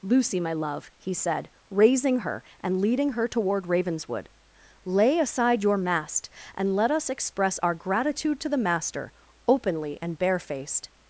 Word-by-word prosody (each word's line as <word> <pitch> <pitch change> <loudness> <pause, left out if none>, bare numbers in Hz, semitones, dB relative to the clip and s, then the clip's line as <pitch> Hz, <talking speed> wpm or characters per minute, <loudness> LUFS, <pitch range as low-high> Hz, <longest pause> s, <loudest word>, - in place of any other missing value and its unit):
"Lucy, 230 -2 +3
my 165 -2 -2
love," 155 -2 -5
he 185 - -5
said, 170 -3 -2 0.2
raising 250 +6 +5
her 205 - -5 0.2
and 185 0 -1
leading 255 +7 +2
her 230 0 0
toward 200 -5 -1
Ravenswood, 175 -3 -2 0.6
"lay 215 - +4
aside 240 -6 +2
your 205 0 +4
mast, 175 -4 -1 0.3
and 195 0 0
let 225 +6 +3
us 310 -3 0
express 195 -7 -1
our 175 0 +2
gratitude 270 - -1
to 305 - -3
the 290 - +1
Master 175 -7 -1 0.4
openly 175 - +1
and 170 -2 -6
barefaced." 175 -7 -2
195 Hz, 150 wpm, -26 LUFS, 175-245 Hz, 0.6 s, raising